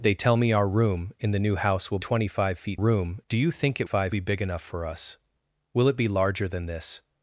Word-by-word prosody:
They 105 Hz, -2 st, +4 dB
tell 120 Hz, +6 st, +4 dB
me 120 Hz, 0 st, +3 dB
our 100 Hz, -2 st, +4 dB
room 100 Hz, -2 st, +1 dB
in 110 Hz, -, -1 dB
the 100 Hz, -1 st, +1 dB
new 100 Hz, 0 st, +1 dB
house 95 Hz, -2 st, 0 dB
will 100 Hz, -, -1 dB
twenty 110 Hz, +2 st, 0 dB
five 95 Hz, -2 st, -1 dB
feet 100 Hz, -2 st, -7 dB
room; 100 Hz, -2 st, 0 dB
do 115 Hz, -, 0 dB
you 160 Hz, +6 st, +3 dB
think 140 Hz, -5 st, -1 dB
it -, -, -2 dB
five 95 Hz, -2 st, -1 dB
be 105 Hz, 0 st, -2 dB
big 100 Hz, +2 st, -2 dB
enough 90 Hz, -4 st, -4 dB
for 85 Hz, 0 st, -8 dB
us? 80 Hz, +1 st, -2 dB, 0.6 s
Will 125 Hz, +3 st, +5 dB
it 140 Hz, -, +1 dB
be 120 Hz, -3 st, +2 dB
larger 95 Hz, -1 st, +1 dB
than 90 Hz, -1 st, -6 dB
this? 80 Hz, -1 st, -2 dB
100 Hz, 250 wpm, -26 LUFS, 95-110 Hz, 0.6 s, Will